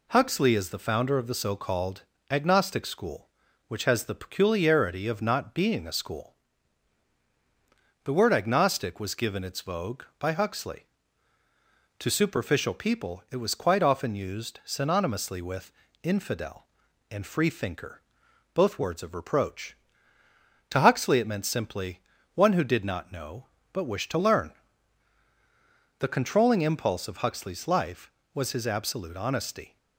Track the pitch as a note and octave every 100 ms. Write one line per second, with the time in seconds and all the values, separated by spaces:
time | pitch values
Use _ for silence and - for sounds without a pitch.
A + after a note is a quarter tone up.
0 | _ A#3+ C4 - C3 G#2+ F#2 G2+ - A2+
1 | B2+ C#3 A#2+ A#2+ G#2 G2+ - F2+ F#2 G2
2 | _ _ _ C#3+ D#3 F#3+ F#3 - - -
3 | F2+ C#2+ _ _ _ _ _ G#2+ - A#2
4 | - G2 - - G3+ A3 D#3 D#3 F#2+ F#2
5 | G#2+ G#2+ A2+ C3+ - - G#3 F3 D#2+ -
6 | - D#2 - _ _ _ _ _ _ _
7 | _ _ _ _ _ _ _ _ _ _
8 | - D3+ A#3 D3 G2+ C3 F#3+ - F#2 -
9 | G2+ - A2+ G2 F#2 - - F2 F2+ C3
10 | - _ D3+ D#3+ G#3 - - - _ _
11 | _ _ _ _ _ _ _ _ _ _
12 | - - G#3 - - C#3+ A#2 F#2 G#3+ A#3
13 | F2+ F2+ _ B2+ A2+ - E3 G3 D#3 C3
14 | B2+ G2+ F#2+ G2+ A#2 - - - C#3+ F#3
15 | F3+ G2 - F#2 F2 F#2 - _ _ _
16 | D#3+ G3 - F#2+ D#2 - _ _ _ _
17 | _ G#2 F#2+ - D#3+ - G2 D#2+ - -
18 | _ _ _ _ _ - G3 - G2+ E2+
19 | E2+ F2 - D3 F#2+ - - - _ _
20 | _ _ _ _ _ _ _ C#3 F#3 B3+
21 | - C3+ G#2+ G#2 - B2 A2 G2+ F#2 F#2
22 | _ _ _ - G#3 F3 B2 A#2+ G2 F2+
23 | - F2+ D2+ G2 - _ _ F#3+ D3+ G2
24 | - D#3+ G#3 F#3+ D#2 _ _ _ _ _
25 | _ _ _ _ _ _ _ _ _ _
26 | D3 - B2+ G3+ A#3+ A3 D#3 D#3+ G#2+ F2+
27 | - F#2 A#2+ - G2 F2+ - F3+ E2+ F#2
28 | - _ _ D3 B2+ C3 A#2 G#2 - A#2+
29 | E2+ F2 A2+ C3+ - - - _ _